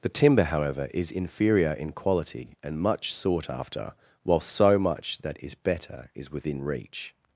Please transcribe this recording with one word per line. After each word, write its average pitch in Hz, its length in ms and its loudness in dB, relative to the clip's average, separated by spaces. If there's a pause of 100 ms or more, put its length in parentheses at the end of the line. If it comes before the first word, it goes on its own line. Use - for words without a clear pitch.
The 110 80 -2
timber, 143 340 6
however, 73 500 -2
is 85 180 -4
inferior 92 600 2
in 76 180 -6
quality 76 720 -4
and 78 160 -6
much 98 340 -2
sought 87 360 -2
after 62 440 -10 (300)
while 85 160 4
so 101 400 6
much 90 400 -2
that - 240 -8
is - 120 -12
better 67 600 -6
is 67 160 -12
within 71 300 -6
reach. 69 540 -8 (200)